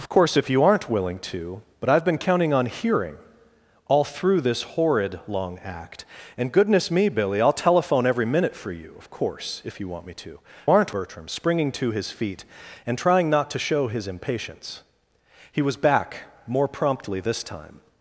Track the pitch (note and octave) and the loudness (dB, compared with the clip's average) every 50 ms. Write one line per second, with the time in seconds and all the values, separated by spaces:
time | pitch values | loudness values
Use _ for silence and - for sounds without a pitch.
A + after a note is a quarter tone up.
0 | - - - F#3+ F3 D#3 - D3 - - C3 C3 C#3+ F#3 G#3 G3 - - A#2 G2+ | -12 4 4 6 6 6 4 0 2 2 2 4 6 4 4 2 0 -2 -2 0
1 | F#2 F2+ F2+ F#2+ - - - F2+ E2 F2 F#2 G#2 - _ _ _ - B2 C#3 E3 | 0 -2 -6 -6 -10 -8 -8 -8 -8 -8 -10 -12 -14 _ _ _ 2 2 2 4
2 | D#3+ F3+ D#3+ D3 - F#3+ F3+ F3 E3+ D#3 C#3+ C3 B2 A#2+ - - - A3+ A3 C3 | 4 0 -2 0 0 0 2 2 2 2 2 2 0 0 -4 -4 -2 0 0 0
3 | F#2 D#2+ D2 - - - _ _ _ _ _ _ _ _ _ _ _ - C3+ D3 | -2 -4 -10 -16 -20 -20 _ _ _ _ _ _ _ _ _ _ _ 2 2 2
4 | C#3+ - - - - F#3 G3 F3 B2+ B2 A#2 - - - - E3+ E3 D#3+ C#3 A2 | 2 0 -4 -2 2 2 2 4 2 0 -2 -2 -6 -6 -2 0 2 2 2 2
5 | G2 F#2+ F2+ F2 - - G#2 F#2+ F#2+ F2+ F2+ F2+ - G2 F2 E2 E2 - - - | 0 -2 -4 -10 -10 -6 -4 -4 -4 -4 -8 -10 -10 -10 -10 -10 -12 -14 -16 -20
6 | - _ - - - - - - B2 C3 A#2 F3+ G#3 G3+ G#3+ F3+ - - E3+ F3 | -20 _ -20 -20 -20 -16 -6 -6 -6 2 4 2 4 6 4 2 2 2 0 2
7 | G#3 G3+ B2 A2 G#2 F#2+ G2+ G2+ A2+ C3+ D3+ - - F3 F3 F3+ - - D3+ C3 | 2 2 2 0 0 0 2 4 4 4 2 4 2 4 4 4 4 2 2 2
8 | A#2+ B2+ B2 A#2+ A2+ A2+ C3+ E3+ F#3 C3 - - - G#2+ F2 E2 D#2 D#2 - - | 2 2 0 0 0 0 0 0 0 -2 -4 -8 -10 -10 -10 -10 -12 -16 -18 -20
9 | - - - - C3+ G2+ D2 - - - - - - - - - G2+ F2+ F2 E2+ | -20 -20 -6 -4 -4 -4 -4 -8 -10 -10 -12 -10 -12 -14 -10 -10 -8 -8 -8 -10
10 | E2 F2+ E2+ - - - D2 - _ - - - - - E3+ G#3 G#3 - - G2+ | -12 -14 -16 -16 -16 -16 -18 -18 _ -20 -20 -4 2 4 4 4 2 0 -4 -6
11 | F#2 - - - D#2+ - - - - E3 E3+ E3+ D#3 C#3 - - C3+ A#2 G#2+ G#2+ | -6 -6 -10 -16 -12 -12 -12 -4 -2 -2 0 0 -2 -2 -2 -2 -4 -2 -2 -2
12 | F#2 - - - A#2 G2+ F#2 - - _ - - - - - - _ A#2+ B2 A#2+ | -6 -6 -6 -6 -6 -6 -6 -10 -16 _ -20 -20 -20 -20 -20 -12 _ -6 -4 0
13 | - F3+ F3+ F#3 F3 D#3 D3+ D3 C#3 - - E3 - - D#3+ C#3+ C#3 A2+ G#2+ A#2 | 2 4 4 4 4 4 2 2 2 0 -6 -6 -2 0 0 0 0 0 -2 -4
14 | F#2+ G2 F2+ F2 - - B2 A2 - - D#2+ - - - - - _ _ _ _ | -6 -6 -10 -8 -6 -6 -6 -6 -6 -10 -14 -16 -16 -16 -16 -16 _ _ _ _
15 | _ _ _ _ _ _ _ - - - _ D#3 C#3+ C#3+ C3+ - - D3 C#3 A2+ | _ _ _ _ _ _ _ -20 -20 -6 _ 0 0 0 0 2 4 4 4 4
16 | F2+ - - - - - - - _ A2+ A#2+ C3+ C#3+ C3+ - - D#3+ C#3+ C3+ B2 | 2 -2 -10 -16 -16 -18 -20 -18 _ -2 0 0 0 0 0 0 0 0 0 -2
17 | - - G2 F#2+ F2+ A2 A2+ - - - G#2 D#2 D2+ D#2+ - - _ _ _ _ | -4 -6 -6 -2 -2 -2 -2 -2 -6 -10 -12 -12 -14 -18 -20 -20 _ _ _ _